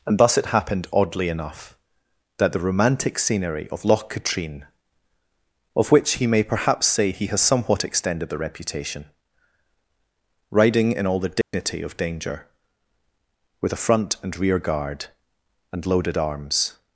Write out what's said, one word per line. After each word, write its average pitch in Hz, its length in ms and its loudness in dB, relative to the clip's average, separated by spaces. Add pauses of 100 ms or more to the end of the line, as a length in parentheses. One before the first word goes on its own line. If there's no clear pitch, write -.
And 104 120 2
thus 117 200 6
it - 100 0
happened, 98 440 -2
oddly 92 380 0
enough, 80 480 -8 (600)
that 95 160 2
the 90 60 -2
romantic 98 600 2
scenery 87 520 -2
of - 140 -10
Loch - 260 4
Katrine, 76 540 -6 (1080)
of - 160 4
which 143 220 6
he 127 140 -2
may 110 160 4
perhaps - 440 0
say 101 240 2
he 98 160 -4
has 98 140 0
somewhat 110 440 2
extended 82 440 -4
the 76 80 -6
reputation, 73 680 -8 (1400)
riding 113 420 4
in 101 140 -2
all 95 140 0
the 92 100 -2
dignity - 520 -4
of 80 160 -10
danger, 82 500 -6 (1120)
with 95 100 -2
a 98 100 -6
front 110 420 2
and 92 140 -8
rear 95 220 2
guard, 73 460 -4 (680)
and 87 140 -6
loaded 90 320 2
arms. 73 600 -4 (160)